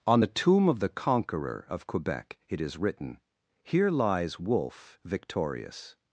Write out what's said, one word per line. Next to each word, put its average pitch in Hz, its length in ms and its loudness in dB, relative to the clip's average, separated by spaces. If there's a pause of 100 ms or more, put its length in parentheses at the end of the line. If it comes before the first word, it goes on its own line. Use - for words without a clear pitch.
On 113 140 6
the 107 80 6
tomb 190 420 4
of 123 100 2
the 95 100 -2
conqueror 76 800 -2
of - 180 -8
Quebec 76 600 -6
it 82 140 -6
is 76 160 -6
written: 76 420 -6 (460)
"Here 190 260 2
lies 98 480 0
Wolfe 90 640 -4
victorious." 76 920 -6 (160)